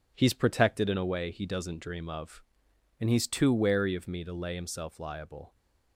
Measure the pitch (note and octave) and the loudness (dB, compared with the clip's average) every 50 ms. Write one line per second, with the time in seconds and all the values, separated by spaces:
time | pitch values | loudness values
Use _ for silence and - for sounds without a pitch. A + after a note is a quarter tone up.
0 | _ _ _ - C3 B2 - _ - A#2 - - A#2 G#2+ - - G#2+ G2 G2 F#2+ | _ _ _ 2 4 4 4 _ 2 2 6 6 4 4 4 0 0 0 2 0
1 | F#2+ F#2 F#2 F2 F2 F2 F2 - G2+ F2+ F#2+ F#2 F2+ F#2 E2+ D#2+ - F2 E2+ E2+ | 0 0 0 -2 -2 -4 -4 -6 -6 -4 -4 -4 -4 -6 -8 -8 -8 -8 -8 -8
2 | E2 E2 D#2+ D#2 D#2 - - - - _ _ _ _ _ _ _ _ _ _ _ | -8 -6 -8 -8 -8 -10 -16 -20 -20 _ _ _ _ _ _ _ _ _ _ _
3 | A2+ A2+ A#2+ A#2 - - - - D3 C#3 B2 A2 G#2+ G2+ G2+ G2+ G2+ F#2+ F#2 F2 | 0 2 2 2 0 -2 0 2 4 4 4 4 4 4 4 4 2 0 -2 -4
4 | - - F2+ F2 E2+ F2 F2+ F2 F2 F2 F2 F2+ F2 E2+ - F2 D#2+ D#2 - - | -6 -6 -8 -8 -8 -8 -8 -6 -6 -6 -6 -6 -6 -8 -8 -8 -8 -10 -10 -10
5 | D#2+ D2+ D2+ D#2 D#2 - D2+ D2 - - _ _ _ _ _ _ _ _ _ | -10 -10 -8 -10 -12 -12 -14 -16 -16 -18 _ _ _ _ _ _ _ _ _